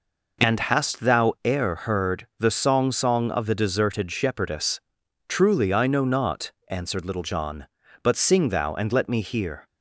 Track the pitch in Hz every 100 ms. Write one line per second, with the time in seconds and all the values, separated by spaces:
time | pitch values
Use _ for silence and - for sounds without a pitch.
0 | _ _ _ _ 113 113 - 131 - -
1 | 117 120 113 - 123 139 110 82 - 104
2 | 92 92 - _ 110 - 139 135 131 123
3 | 127 120 117 - 110 107 107 92 107 -
4 | 87 - 135 - 92 76 - - _ _
5 | _ _ _ - 196 185 98 101 131 139
6 | 131 131 113 - - _ _ 90 87 95
7 | 85 90 85 87 76 76 71 _ _ -
8 | 120 123 - 185 139 90 76 - 107 123
9 | - 117 98 117 90 71 _ _